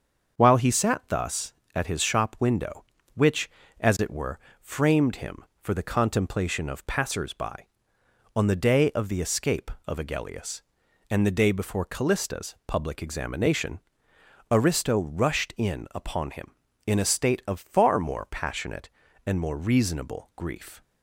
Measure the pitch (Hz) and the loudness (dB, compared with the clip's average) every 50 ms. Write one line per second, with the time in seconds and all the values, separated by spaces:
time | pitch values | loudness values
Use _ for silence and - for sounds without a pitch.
0 | _ _ _ _ _ _ _ - 120 123 127 123 120 123 120 - - 214 247 - | _ _ _ _ _ _ _ 6 8 8 8 8 4 2 2 2 2 0 0 -2
1 | _ _ - 67 60 58 - - - - _ _ _ _ _ - 85 - 85 76 | _ _ -4 -4 -4 -4 -6 -8 -8 -10 _ _ _ _ _ -4 -2 -2 -2 -2
2 | - - - 110 110 - - - 123 120 120 90 76 - - - _ _ _ _ | -2 0 2 0 0 0 -2 0 2 2 2 0 -2 -6 -10 -14 _ _ _ _
3 | _ _ _ 113 143 151 - - - - _ - - _ _ - - 113 101 95 | _ _ _ 4 4 4 4 2 -8 -8 _ -20 -20 _ _ 2 4 4 4 4
4 | 104 - - 76 69 64 - - _ - - _ _ - - - 143 151 156 156 | 0 -2 -2 -6 -6 -6 -8 -10 _ -20 -20 _ _ -12 -2 2 4 4 6 6
5 | 147 127 - - - - - - - _ _ _ _ - 98 90 - - - 120 | 4 2 0 -4 -10 -10 -10 -14 -18 _ _ _ _ -4 -2 -2 -2 -2 2 2
6 | 117 110 - 107 95 - - 107 92 85 - - 82 71 67 - _ - - - | 2 2 2 0 -2 0 -2 -2 -2 -2 -2 -4 -6 -6 -8 -8 _ -6 -4 -4
7 | 135 - - 98 71 - - _ 60 57 - - - _ _ _ _ _ _ _ | -4 -2 -4 -6 -6 -8 -8 _ -10 -10 -10 -14 -20 _ _ _ _ _ _ _
8 | _ _ _ _ _ _ _ 110 104 104 98 90 - 117 123 139 151 147 - - | _ _ _ _ _ _ _ 2 4 4 2 4 4 4 4 6 4 4 2 -2
9 | 110 98 101 90 82 - - - - 143 107 - _ - - - _ - 78 76 | -2 -2 -2 -2 -2 -2 -4 -2 0 -2 -2 -2 _ -10 -12 -10 _ -6 -6 -6
10 | 78 73 73 67 55 50 50 50 - - - - _ _ _ _ _ _ _ _ | -4 -6 -6 -8 -8 -8 -12 -12 -10 -12 -12 -12 _ _ _ _ _ _ _ _
11 | _ _ 110 104 101 101 92 98 107 104 98 95 95 - - 98 90 _ - - | _ _ 0 2 2 2 4 4 4 4 2 0 -4 -4 -4 -4 -4 _ -4 -2
12 | 123 160 202 - - - - 50 - - - _ _ - - 87 76 78 78 - | 0 0 0 0 -2 -8 -8 -10 -10 -12 -16 _ _ -4 -4 -4 -2 -4 -8 -8
13 | 85 78 - 76 64 60 64 76 107 151 165 - - - - 92 _ _ _ _ | -10 -8 -8 -8 -6 -6 -4 0 0 0 0 0 -4 -6 -8 -12 _ _ _ _
14 | _ _ _ _ _ _ _ _ _ _ 120 110 120 170 165 - - - 117 107 | _ _ _ _ _ _ _ _ _ _ 2 4 4 4 2 2 0 2 0 0
15 | 87 76 73 85 120 151 147 - - - - - 113 101 80 64 53 - - - | 0 -2 -2 0 0 0 2 -2 -4 -4 -4 -2 -2 -2 -2 -4 -8 -10 -10 -10
16 | _ - - 87 76 69 - - - - _ _ _ _ _ _ _ 104 104 101 | _ -4 -4 -4 -4 -4 -8 -12 -14 -16 _ _ _ _ _ _ _ 0 0 2
17 | 98 - - - - 123 123 - _ - 95 - - _ - 190 214 247 190 107 | 2 0 0 0 2 0 0 0 _ -8 -8 -8 -8 _ 2 2 4 4 2 0
18 | 85 73 65 57 50 _ - - 78 71 - - - 64 52 - - - _ _ | -2 -4 -6 -8 -8 _ -8 -6 -6 -6 -6 -6 -8 -8 -10 -12 -12 -18 _ _
19 | _ _ _ _ _ 101 95 87 82 78 73 71 85 107 123 127 117 90 85 71 | _ _ _ _ _ -4 -2 -2 -2 -2 -4 -4 0 2 2 2 2 2 -2 -6
20 | 65 - - - - _ _ - 87 82 58 - - - - - _ _ _ _ | -8 -8 -10 -12 -12 _ _ -8 -8 -8 -8 -10 -14 -20 -20 -20 _ _ _ _